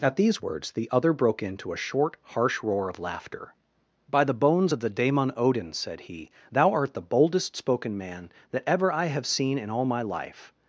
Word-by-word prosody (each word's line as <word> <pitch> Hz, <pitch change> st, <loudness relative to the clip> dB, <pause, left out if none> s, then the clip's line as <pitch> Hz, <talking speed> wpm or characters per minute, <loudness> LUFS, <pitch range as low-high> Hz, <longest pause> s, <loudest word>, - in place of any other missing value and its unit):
At 135 Hz, -2 st, +2 dB
these 210 Hz, +1 st, +3 dB
words -, -, -6 dB
the 110 Hz, +1 st, -4 dB
other 145 Hz, +6 st, +4 dB
broke 120 Hz, -9 st, +1 dB
into 95 Hz, -2 st, -7 dB
a -, -, -6 dB
short, -, -, -1 dB
harsh -, -, -1 dB
roar 100 Hz, -1 st, -1 dB
of 90 Hz, -, -9 dB
laughter. 90 Hz, 0 st, -9 dB, 0.5 s
"By 140 Hz, 0 st, +4 dB
the 135 Hz, -1 st, 0 dB
bones 155 Hz, +7 st, +4 dB
of 150 Hz, -, 0 dB
the 115 Hz, -1 st, -2 dB
Daemon 130 Hz, +5 st, +1 dB
Odin," 115 Hz, -9 st, +1 dB
said -, -, -5 dB
he, 80 Hz, -3 st, -14 dB, 0.2 s
"thou -, -, +5 dB
art -, -, -1 dB
the -, -, -6 dB
boldest 165 Hz, -, +2 dB
spoken 120 Hz, -5 st, -2 dB
man 90 Hz, -2 st, -10 dB, 0.2 s
that 130 Hz, 0 st, -4 dB
ever 185 Hz, +3 st, +3 dB
I 165 Hz, +2 st, 0 dB
have 145 Hz, -5 st, -3 dB
seen 135 Hz, 0 st, +1 dB
in 105 Hz, -5 st, -6 dB
all 125 Hz, +3 st, -1 dB
my 120 Hz, -2 st, -1 dB
life. 100 Hz, -5 st, -8 dB
125 Hz, 210 wpm, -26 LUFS, 100-145 Hz, 0.5 s, thou